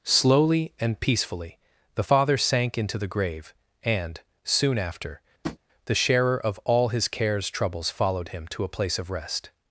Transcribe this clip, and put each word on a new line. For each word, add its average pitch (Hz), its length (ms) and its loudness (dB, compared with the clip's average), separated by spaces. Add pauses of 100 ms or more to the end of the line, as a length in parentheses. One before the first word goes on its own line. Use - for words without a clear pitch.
Slowly 156 760 4
and 113 200 -2
peacefully, 87 580 -2 (380)
the 110 80 -2
father 139 360 4
sank 123 420 0
into 107 180 -2
the 98 100 -2
grave, 90 460 -4 (300)
and, 87 380 -2 (220)
soon 131 360 0
after, 82 420 -6 (640)
the 113 80 0
sharer 127 440 2
of 107 260 -2
all 120 240 2
his 113 200 0
cares 107 420 -2
troubles 87 400 -2
followed 95 400 -2
him 82 180 -10
to - 160 -6
a 92 40 -2
place 95 300 -2
of 90 120 -8
rest. - 420 -8 (200)